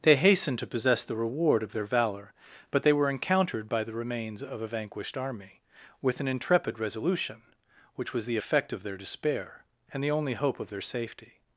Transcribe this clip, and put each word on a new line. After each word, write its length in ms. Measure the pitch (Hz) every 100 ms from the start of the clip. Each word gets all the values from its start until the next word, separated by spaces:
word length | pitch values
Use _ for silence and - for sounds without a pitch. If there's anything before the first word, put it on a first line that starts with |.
They 120 | 160
hastened 440 | 139 185 190 - 123
to 80 | 113
possess 380 | 120 127 120
the 100 | -
reward 460 | 113 117 139 165 113
of 120 | 107
their 120 | 113
valor; 480 | 104 123 113 101 101 _ - - _
but 120 | 139
they 100 | 151
were 160 | 147 143
encountered 600 | 135 - 190 185 113 107
by 140 | 113
the 100 | 110
remains 480 | 110 120 120 110 104
of 200 | 131 123
a 60 | 110
vanquished 500 | 113 107 107 98 135
army, 440 | 135 113 95 _ _ - - _
with 180 | 139 139
an 80 | 135
intrepid 520 | 131 - 180 - 110
resolution, 640 | 107 110 143 185 - 113 _ _ _ _ _
which 180 | - 120
was 120 | 123
the 120 | 110
effect 380 | 113 - 151 -
of 100 | 95
their 140 | 101 98
despair, 680 | 95 - 151 127 92 - _ _ _
and 120 | 135
the 60 | 143
only 240 | 151 147
hope 260 | 113 139 -
of 100 | 107
their 100 | 101
safety. 600 | - 123 117 - 110 _ _